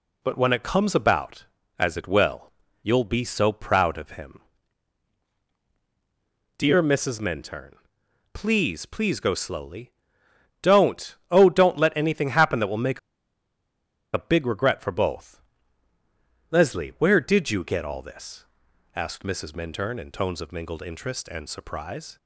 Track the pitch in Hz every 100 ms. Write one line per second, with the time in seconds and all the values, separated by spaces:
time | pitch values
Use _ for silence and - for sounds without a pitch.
0 | _ _ 131 123 127 123 - 190 208 -
1 | 107 85 65 - _ _ _ - 87 -
2 | - 101 82 60 - _ _ _ 95 123
3 | 104 117 120 - 107 107 - 95 87 80
4 | 76 - 69 - _ _ _ _ _ _
5 | _ _ _ _ _ _ _ _ _ _
6 | _ _ _ _ _ - 147 175 156 139
7 | 135 110 104 76 - 73 67 _ _ _
8 | _ _ _ - 208 220 143 80 - -
9 | 214 156 104 90 - 82 71 92 123 _
10 | _ _ _ _ _ _ 175 202 156 -
11 | - - _ 180 190 160 185 143 156 151
12 | 160 151 139 131 156 127 101 107 131 131
13 | _ _ _ _ _ _ _ _ _ _
14 | _ 104 _ 165 127 101 135 - - 90
15 | 90 65 - _ _ _ _ _ _ _
16 | _ _ _ _ _ 165 151 90 69 -
17 | 165 202 - 202 147 101 85 90 76 67
18 | 71 - - - _ _ _ _ _ 92
19 | 82 - 98 90 80 80 82 80 101 120
20 | 73 - 95 87 82 87 82 82 87 82
21 | 127 - - 82 76 - - 80 76 117
22 | - -